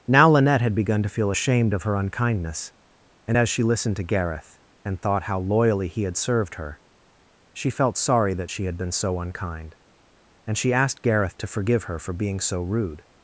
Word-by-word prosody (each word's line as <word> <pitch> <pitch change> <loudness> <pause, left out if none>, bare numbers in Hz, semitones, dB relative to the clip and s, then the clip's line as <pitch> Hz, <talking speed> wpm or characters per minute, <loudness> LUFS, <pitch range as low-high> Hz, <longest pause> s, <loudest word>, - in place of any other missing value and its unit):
Now 140 +6 +9
Lynette 140 -3 +6
had 115 -4 +1
begun 105 0 +1
to 105 - -3
feel 100 -1 -1
ashamed 115 +2 +2
of 100 - -2
her 105 -2 -1
unkindness, 100 -4 -3 0.5
and 115 +1 +2
as 120 -1 +4
she 125 - +1
listened 115 -2 +1
to 100 - -4
Gareth, 85 -4 -4 0.3
and 95 -3 -5
thought 100 -1 0
how 95 -2 -3
loyally 100 0 +2
he 105 +4 -5
had 90 -3 -4
served 115 -6 0
her, 75 -1 -11 0.7
she - - -3
felt - - 0
sorry 105 -6 +2
that 90 -1 -7
she 100 - -5
had 90 -2 -5
been 90 0 -5
so 90 -1 -1
unkind. 85 -3 -9 0.7
And 110 0 -3
she 125 +2 +2
asked 130 0 +2
Gareth 105 -6 +1
to 110 - -7
forgive 110 +1 -1
her 85 -3 -7
for 95 - -8
being 95 +1 -4
so 95 -1 -1
rude. 95 -3 -4
100 Hz, 200 wpm, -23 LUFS, 90-115 Hz, 0.7 s, Now